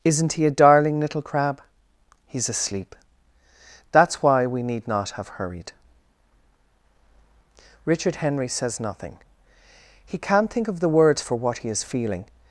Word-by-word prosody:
"Isn't 160 Hz, -1 st, +2 dB
he 155 Hz, -3 st, +1 dB
a -, -, +2 dB
darling 150 Hz, +1 st, +7 dB
little 150 Hz, 0 st, -3 dB
crab? 140 Hz, -1 st, -3 dB, 0.6 s
He's 125 Hz, -3 st, -3 dB
asleep." 100 Hz, -4 st, -4 dB, 1.0 s
(That's 160 Hz, +2 st, +5 dB
why 135 Hz, -3 st, +4 dB
we 125 Hz, -1 st, -5 dB
need 120 Hz, -2 st, -6 dB
not 100 Hz, -3 st, -3 dB
have 100 Hz, -, -12 dB
hurried.) 90 Hz, -3 st, -10 dB, 2.1 s
Richard 165 Hz, +2 st, 0 dB
Henry 145 Hz, -5 st, -3 dB
says 120 Hz, -3 st, -4 dB
nothing. 105 Hz, -5 st, -10 dB, 0.8 s
He 190 Hz, -, -9 dB
can't 200 Hz, +4 st, +1 dB
think 235 Hz, -2 st, -3 dB
of 200 Hz, -6 st, -5 dB
the 175 Hz, -1 st, +1 dB
words 155 Hz, -2 st, +5 dB
for 120 Hz, -, -4 dB
what 120 Hz, 0 st, -3 dB
he 115 Hz, -, -8 dB
is 105 Hz, -4 st, -2 dB
feeling. 110 Hz, -8 st, -6 dB
140 Hz, 145 wpm, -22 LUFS, 115-155 Hz, 2.1 s, darling